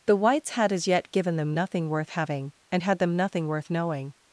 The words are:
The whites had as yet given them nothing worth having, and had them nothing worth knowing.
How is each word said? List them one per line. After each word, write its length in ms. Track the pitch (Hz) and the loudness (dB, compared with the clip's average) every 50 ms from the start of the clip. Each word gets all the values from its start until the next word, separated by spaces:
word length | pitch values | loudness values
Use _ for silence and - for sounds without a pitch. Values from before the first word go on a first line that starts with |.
| _ | _
The 80 | - 208 | 4 4
whites 360 | 196 208 226 269 302 - - | 4 4 4 2 2 -2 -4
had 200 | - 240 220 202 | -2 0 0 2
as 160 | 196 180 - | 0 0 2
yet 240 | 190 180 175 - - | 2 2 2 0 0
given 240 | - 190 175 180 165 | -2 0 0 0 0
them 180 | 160 151 151 151 | 0 0 0 0
nothing 340 | 160 180 - - 180 165 | -2 -2 -2 -2 -4 -2
worth 220 | 156 156 156 156 - | -2 -2 -2 -4 -4
having, 440 | - 175 160 147 147 139 135 143 _ _ _ _ | -4 -4 -4 -2 -4 -6 -6 -10 _ _ _ _
and 100 | - 180 | -2 0
had 200 | 170 202 202 214 | 2 0 2 2
them 180 | 190 175 170 | 2 0 2
nothing 300 | 175 185 196 - 180 160 | 0 0 0 -2 -4 -2
worth 220 | 151 156 151 147 - | -2 -4 -4 -4 -4
knowing. 440 | 170 170 170 170 156 139 135 139 139 _ _ _ | -4 -2 -2 -2 -4 -6 -8 -10 -14 _ _ _